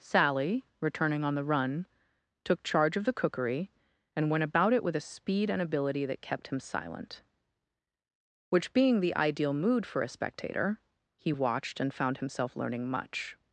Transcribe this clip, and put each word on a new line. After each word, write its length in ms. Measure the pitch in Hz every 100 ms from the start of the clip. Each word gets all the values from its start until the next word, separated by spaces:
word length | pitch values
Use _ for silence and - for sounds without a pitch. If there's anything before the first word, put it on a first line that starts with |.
Sally, 600 | - 196 147 135 147 247 _ _
returning 440 | 156 - 156 151
on 120 | 147
the 80 | 143
run, 420 | 143 147 131 147 180 _ _ _ _ _
took 200 | - 180
charge 340 | - 165 156 202
of 80 |
the 80 | 214
cookery 560 | - - - 123 135 190 _ _ _ _
and 160 | - 151
went 120 | 156
about 300 | 156 165 196
it 100 | 247
with 120 | 175
a 60 | 151
speed 460 | - - - 196 214
and 140 | 190
ability 460 | 170 151 139 139 135
that 140 | -
kept 260 | - 139 -
him 120 | 135
silent; 640 | - - 85 82 - - _ _ _ _ _ _ _ _ _ _ _ _ _
which 240 | 180 -
being 260 | 254 262 226
the 160 | 180
ideal 380 | - 151 147 147
mood 320 | 143 190 247
for 160 | 196 139
a 80 | -
spectator, 680 | - 110 - - - 180 214 _ _ _
he 160 | _ 170
watched 520 | 139 127 120 - -
and 120 | 135
found 260 | - 131 135
himself 360 | 135 - 123
learning 340 | - 120 120 123
much. 460 | 127 - - - - _